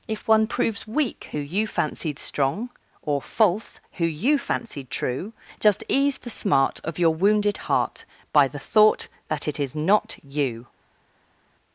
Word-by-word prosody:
If 220 -1 -5
one 220 0 +5
proves 225 -3 -2
weak 260 +3 -2
who - - -4
you 175 +10 -1
fancied 155 -4 -2
strong, 150 - -1 0.3
Or 145 -2 0
false 215 - 0
who 170 - -1
you 215 - +1
fancied 145 - -4
true, 155 - -3 0.3
Just 210 -2 +3
ease 275 0 +2
the 240 - -1
smart 135 -9 +3
of 165 -1 -5
your 165 -2 +3
wounded 205 +4 +1
heart - - 0 0.3
By - - +6
the - - -8
thought 215 0 +3 0.2
that 155 -1 -3
it 150 -1 -2
is 140 -1 -2
not 205 +8 +2
you! 135 -5 -3
190 Hz, 155 wpm, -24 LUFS, 150-220 Hz, 0.3 s, By